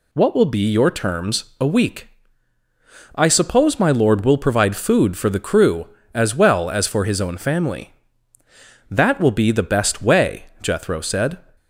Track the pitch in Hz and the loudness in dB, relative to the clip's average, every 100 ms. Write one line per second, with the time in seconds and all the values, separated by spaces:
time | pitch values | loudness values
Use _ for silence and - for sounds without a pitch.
0 | _ 143 247 269 185 110 104 107 139 - | _ 0 0 2 0 2 0 2 0 0
1 | 101 85 92 110 - _ 135 214 208 - | -6 -4 -4 -6 -8 _ -2 0 -2 -4
2 | - _ _ _ _ _ _ _ _ - | -20 _ _ _ _ _ _ _ _ -20
3 | - - 160 - 170 240 302 285 175 127 | -16 -2 0 2 2 2 2 2 0 4
4 | 107 107 110 139 143 117 101 101 - 233 | 4 4 2 2 2 2 0 -2 0 2
5 | 117 90 107 95 - 208 175 82 80 _ | 2 0 -4 -4 0 2 4 0 -10 _
6 | _ 120 113 127 202 95 85 101 98 107 | _ -2 -2 2 2 2 -2 -4 -2 -2
7 | 98 101 92 90 135 165 156 73 - _ | -2 -2 -4 -6 -4 -4 -4 -6 -14 _
8 | _ _ _ _ _ _ - _ _ 101 | _ _ _ _ _ _ -20 _ _ -2
9 | 185 269 156 110 110 113 90 101 - - | 0 2 0 2 0 0 0 -2 -2 -4
10 | 101 175 104 50 - _ - 82 - 82 | 0 2 0 -6 -20 _ -6 -6 -6 -8
11 | - 92 123 180 _ _ | -6 -4 -4 -6 _ _